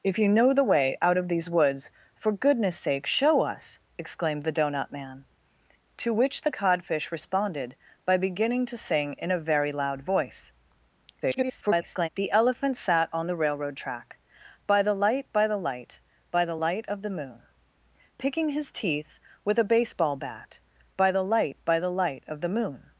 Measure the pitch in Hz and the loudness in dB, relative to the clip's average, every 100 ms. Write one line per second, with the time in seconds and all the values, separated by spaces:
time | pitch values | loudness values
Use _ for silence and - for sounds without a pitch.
0 | 196 190 202 214 254 247 254 160 135 - | 0 2 4 6 6 4 4 4 4 2
1 | 175 180 180 170 170 170 147 135 - _ | 2 2 2 -2 2 4 4 2 -6 _
2 | _ _ 214 202 285 247 202 170 156 139 | _ _ -2 2 2 4 0 0 0 -2
3 | - - 285 294 143 - - - _ - | -2 2 4 4 2 -2 -8 -10 _ -10
4 | 156 - 160 151 151 156 147 143 - 143 | -8 -2 -2 0 -2 0 0 0 -4 -8
5 | 135 135 - _ _ _ _ _ _ - | -10 -14 -20 _ _ _ _ _ _ -6
6 | 233 220 277 - 302 - 196 180 - 156 | -2 2 0 0 -4 0 0 0 0 -4
7 | - 156 - 190 208 151 127 - _ _ | -4 -8 -2 -2 -2 -4 -8 -12 _ _
8 | - 185 190 180 226 247 247 233 - 156 | 0 2 2 0 0 0 -2 -6 -2 0
9 | 147 - 175 180 156 151 147 143 139 139 | 0 -6 -2 -2 2 2 2 0 -2 -2
10 | 139 190 127 - - _ _ _ _ _ | 0 0 0 -6 -12 _ _ _ _ _
11 | - _ 135 233 262 - - 175 - - | -20 _ -2 0 -2 -2 0 0 -2 -4
12 | 165 - 196 208 240 240 277 254 - 165 | -4 -2 0 2 2 0 -4 -2 0 0
13 | 160 165 165 175 151 143 143 139 139 120 | 0 -2 -4 0 0 0 -6 -6 -8 -10
14 | - - _ _ - _ - 202 202 196 | -12 -20 _ _ -20 _ 0 2 2 2
15 | 202 269 - 214 214 208 160 127 - - | 0 0 -2 0 0 0 -4 -6 -12 -18
16 | _ _ _ 175 170 160 160 196 - 202 | _ _ _ -2 0 0 -2 -2 -6 -6
17 | 202 180 135 113 _ _ _ _ _ _ | -4 -6 -8 -12 _ _ _ _ _ _
18 | _ - 269 320 311 285 294 - 196 147 | _ -6 -4 0 -2 -2 -6 -4 -2 -2
19 | - - _ - - 208 208 233 240 - | -6 -20 _ -6 0 0 4 2 2 0
20 | 156 139 135 113 - - _ _ _ - | -2 0 -8 -10 -16 -20 _ _ _ 0
21 | 190 185 190 220 160 - - 165 180 180 | 2 2 2 0 0 -2 0 0 0 0
22 | 175 135 - 151 170 214 214 170 - | -2 -4 -10 -6 -2 -2 -2 -6 -16